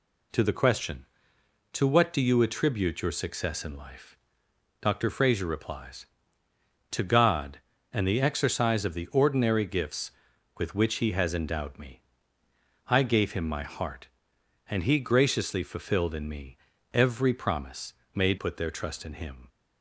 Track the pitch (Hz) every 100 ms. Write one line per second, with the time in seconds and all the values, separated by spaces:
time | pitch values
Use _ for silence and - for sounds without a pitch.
0 | _ _ _ - 101 92 131 113 - 67
1 | - _ _ _ _ _ _ - 139 147
2 | 170 - 123 123 113 - 151 113 90 78
3 | 90 - 87 - 85 78 78 69 71 65
4 | - _ _ _ _ _ _ _ 107 101
5 | 113 - 131 110 87 78 - 73 67 -
6 | - _ _ _ _ _ _ _ _ -
7 | 92 117 117 80 69 - _ _ _ 113
8 | 95 110 139 - 131 - 117 113 95 85
9 | 85 135 147 135 117 110 95 92 76 -
10 | - _ _ _ _ - 82 98 110 -
11 | 113 95 87 85 78 78 73 - 69 -
12 | _ _ _ _ _ _ _ _ - 127
13 | 123 113 101 95 80 73 76 - 80 -
14 | - _ _ _ _ _ - 101 87 151
15 | 120 123 135 - - 98 87 87 - 101
16 | 85 78 76 73 67 - _ _ _ 120
17 | 127 113 131 123 - 78 67 - - _
18 | _ - 95 98 90 - 82 - 78 -
19 | 80 76 80 65 65 _ _ _